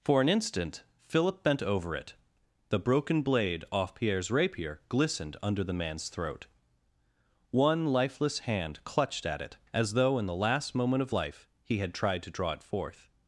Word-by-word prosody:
For 140 -2 +5
an 135 +3 +5
instant 205 - 0
Philip 185 +4 +1
bent 145 -2 +3
over 95 -5 -1
it. - - -9 0.5
The - - +2
broken 145 +5 +3
blade 110 - +1
off 95 -1 0
Pierre's 95 -5 -1
rapier 120 - 0
glistened 125 - 0
under 100 -1 0
the 95 0 -4
man's 80 -2 -4
throat. - - -6 1.0
One 155 +6 +4
lifeless 135 +2 +1
hand 95 - -3
clutched - - 0
at - - -3
it, - - -10 0.2
as 115 -2 +1
though 130 +2 +4
in 110 - -1
the 90 - -3
last 110 +10 +1
moment 125 +1 +2
of 130 -3 -7
life 85 -10 -3 0.2
he 115 - 0
had 95 -3 -3
tried 95 -4 0
to 90 - -11
draw - - -2
it - - -11
forth. - - -6
115 Hz, 175 wpm, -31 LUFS, 95-140 Hz, 1.0 s, For